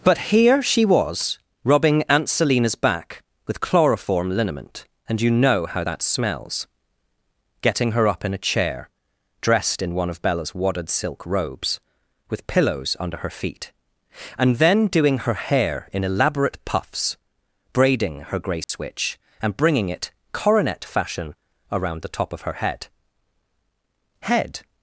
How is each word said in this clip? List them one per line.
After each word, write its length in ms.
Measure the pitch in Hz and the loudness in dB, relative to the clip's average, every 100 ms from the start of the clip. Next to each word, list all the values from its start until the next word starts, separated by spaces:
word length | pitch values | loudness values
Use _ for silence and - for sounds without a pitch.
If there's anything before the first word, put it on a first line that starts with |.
But 140 | 190 175 | 4 2
here 440 | - 214 233 277 | 2 6 6 4
she 220 | 247 - | 2 2
was, 560 | 214 156 78 90 - - _ _ | 4 4 2 -4 -6 -8 _ _
rubbing 400 | 123 143 156 151 - | 2 4 4 2 2
Aunt 180 | 147 151 | 0 0
Selina's 480 | - 151 123 117 | 0 2 4 2
back 460 | - 123 85 - - _ _ - | 2 0 -2 -8 -20 _ _ -8
with 120 | - | -6
chloroform 760 | - 180 151 110 - 90 92 | 2 4 4 2 0 0 0
liniment 500 | 98 104 71 50 - - _ - | -2 -2 -4 -12 -18 -20 _ -4
and 140 | 110 | 0
you 80 | 117 | 2
know 360 | 117 135 104 82 | 4 4 2 -2
how 160 | 92 | -4
that 220 | 87 80 | -4 -6
smells 640 | - - 117 73 53 - - _ _ _ _ _ _ _ _ _ | -6 -2 -2 -4 -8 -10 -10 _ _ _ _ _ _ _ _ _
getting 300 | 120 - 117 | -2 0 0
her 160 | 113 107 | 2 2
up 160 | 90 | 0
in 100 | 98 | -4
a 120 | 98 | -4
chair, 440 | - 117 85 64 - _ _ _ _ _ | -2 -2 -2 -4 -12 _ _ _ _ _
dressed 420 | - 113 - - | 0 2 0 -4
in 100 | 90 | -4
one 160 | 87 87 | -2 -2
of 120 | 85 | -2
Bella's 340 | 98 85 78 | -2 -2 -4
wadded 340 | 90 95 87 85 | -2 -2 -2 -6
silk 360 | - 87 69 | -6 -6 -8
robes, 560 | 85 95 78 65 - - _ _ _ _ _ | -4 -2 -2 -4 -6 -6 _ _ _ _ _
with 180 | 110 - | -8 0
pillows 480 | 185 131 71 67 - | 2 2 -2 -6 -4
under 160 | 90 80 | -6 -6
her 120 | 85 | -10
feet, 440 | - 90 - - _ _ _ _ - - - | -6 -8 -8 -18 _ _ _ _ -20 -16 0
and 220 | 127 120 | 2 4
then 280 | 160 208 214 | 4 4 2
doing 300 | 165 147 131 | 4 4 2
her 160 | - | -2
hair 560 | 104 - 139 95 71 - | -4 0 2 2 -2 -4
in 140 | 98 | -4
elaborate 520 | 95 95 139 143 139 - | -2 2 0 2 -2 -4
puffs 540 | - 87 - - - - _ _ _ _ _ | -4 -4 -4 -8 -8 -8 _ _ _ _ _
braiding 480 | 127 135 127 98 71 76 | 0 2 2 -2 -6 -6
her 100 | 95 | -6
gray 220 | 95 85 | -4 -6
switch 580 | - - 71 - - - _ _ | -6 -10 -10 -6 -8 -8 _ _
and 140 | 107 101 | -4 0
bringing 320 | 160 143 95 | 2 2 0
it, 220 | 87 - _ _ | -4 -10 _ _
coronet 540 | - 208 220 139 - | -2 2 2 2 -4
fashion, 480 | - 104 87 - 80 - _ _ _ | -4 -4 -4 -6 -8 -10 _ _ _
around 320 | 104 90 82 | -4 -2 -4
the 140 | - | -8
top 160 | - 95 | -6 -6
of 120 | - | -6
her 200 | - - | -8 -4
head 240 | 104 65 - _ _ _ _ _ _ _ _ _ _ _ _ _ | -6 -6 -14 _ _ _ _ _ _ _ _ _ _ _ _ _
head. 400 | - 233 - - _ _ | -2 -2 -2 -10 _ _